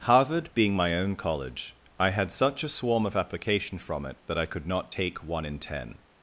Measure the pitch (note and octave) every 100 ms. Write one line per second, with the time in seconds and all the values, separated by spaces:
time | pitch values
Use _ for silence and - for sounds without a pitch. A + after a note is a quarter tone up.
0 | - B2 C#3 E3 D3+ A#2 G#2+ G2 F2 E2+
1 | F#2+ G2 E2+ D2+ C2 B1 - - - -
2 | F#2+ G2+ F#2 - C3+ C#3 - - B2 A2+
3 | G#2+ G2+ F2+ F2+ - G2+ - F#2 - D2+
4 | C#2 - - E2 D#2+ - D2+ F#2 - -
5 | F#2 - D#2 E2 D#2 D2 - C#2+ A#1 G#1+
6 | _ _